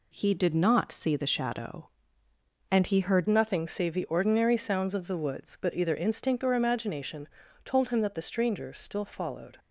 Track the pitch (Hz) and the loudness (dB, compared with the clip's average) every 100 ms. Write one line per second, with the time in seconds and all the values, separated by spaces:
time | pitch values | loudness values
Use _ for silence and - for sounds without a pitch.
0 | _ - 202 196 180 160 190 240 - - | _ -2 0 2 2 4 4 4 0 -4
1 | - 147 139 - 127 - 117 - - _ | -2 0 -2 -2 -2 -4 -8 -12 -16 _
2 | _ _ _ _ _ _ _ 190 180 196 | _ _ _ _ _ _ _ 2 4 2
3 | 185 185 175 214 220 175 165 - 175 165 | 4 2 4 2 2 0 -2 -2 -2 -2
4 | - 170 202 220 226 233 - 190 190 190 | -2 0 2 2 4 2 0 -2 0 -4
5 | 175 175 147 135 - - 180 - 165 156 | -4 -2 -2 -4 -10 -4 -4 0 0 0
6 | 190 220 262 247 254 247 240 240 214 147 | 0 0 -2 0 0 2 0 0 -2 -6
7 | - 151 147 - - - - 262 254 233 | -6 -10 -12 -18 -20 -20 0 0 2 0
8 | 208 185 - - 240 185 135 135 - 202 | 0 -2 -6 -2 -2 -2 -6 -10 -6 -6
9 | 202 - 165 123 123 - _ | -6 -6 -6 -6 -14 -20 _